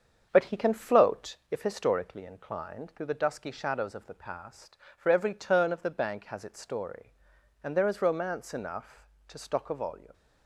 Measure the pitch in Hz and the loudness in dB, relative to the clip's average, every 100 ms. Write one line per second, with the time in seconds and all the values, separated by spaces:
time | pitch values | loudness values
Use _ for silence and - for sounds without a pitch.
0 | _ _ _ 190 - 208 220 220 - 240 | _ _ _ 4 4 0 0 0 6 8
1 | 107 - - - _ - 208 - 131 92 | 8 4 -12 -16 _ -6 -6 -2 0 0
2 | 90 104 92 95 - 101 90 95 160 - | -2 -12 -14 -16 -10 -10 -8 -12 -14 -10
3 | 151 139 151 - 147 - 143 127 104 104 | -8 0 -2 -2 -12 -6 -4 -2 -4 -6
4 | - 98 - 87 95 - - _ - - | -14 -16 -12 -12 -14 -20 -20 _ -20 -2
5 | 170 175 208 196 - 185 170 170 175 156 | 4 4 4 -4 4 4 4 0 -4 -2
6 | 113 104 - 110 104 - - 117 92 - | -2 -2 -8 -10 -10 -16 -8 -6 -6 -10
7 | - _ _ _ _ _ 143 156 202 202 | -18 _ _ _ _ _ -2 0 0 2
8 | 185 165 185 151 - 135 92 92 - - | 0 2 -4 -6 -6 -6 -6 -8 -10 -20
9 | - _ - - - 143 - 143 95 50 | -20 _ -20 -16 -4 -4 -2 -4 -4 -6
10 | - - _ _ | -18 -20 _ _